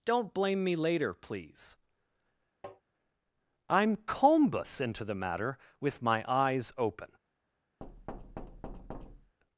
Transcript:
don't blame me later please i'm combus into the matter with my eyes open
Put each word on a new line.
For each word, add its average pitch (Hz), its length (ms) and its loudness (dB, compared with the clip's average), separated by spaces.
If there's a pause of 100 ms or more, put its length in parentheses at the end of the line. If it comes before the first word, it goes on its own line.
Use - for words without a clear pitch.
don't 233 300 0
blame 196 300 2
me 180 120 2
later 160 380 2
please - 640 -12 (1900)
i'm 208 280 4
combus 269 840 2
into 117 240 -2
the 101 120 -4
matter 95 420 -4 (220)
with 139 240 -4
my 113 240 4
eyes 131 500 0
open 113 320 -4 (2500)